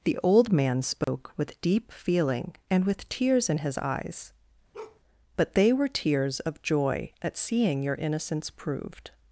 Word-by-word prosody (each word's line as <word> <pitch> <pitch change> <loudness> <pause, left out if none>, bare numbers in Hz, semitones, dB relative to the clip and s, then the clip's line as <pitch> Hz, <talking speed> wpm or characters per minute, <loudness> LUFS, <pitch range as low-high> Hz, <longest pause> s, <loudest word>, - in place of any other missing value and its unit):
"The - - +1
old 215 +5 +7
man 135 -6 +3
spoke 130 0 -3
with 150 - -5
deep 215 +7 0
feeling 175 - -1
and 185 -1 +4
with 200 0 -2
tears 255 -5 +2
in 155 0 +1
his 145 -3 -4
eyes, - - -5 1.1
but - - 0
they 210 +4 +6
were 280 +2 +2
tears 135 - 0
of 160 -2 -7
joy 145 -4 0
at - - -5
seeing 215 - +1
your 140 0 -1
innocence 155 +1 -4
proved. - - -8
160 Hz, 155 wpm, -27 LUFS, 140-200 Hz, 1.1 s, old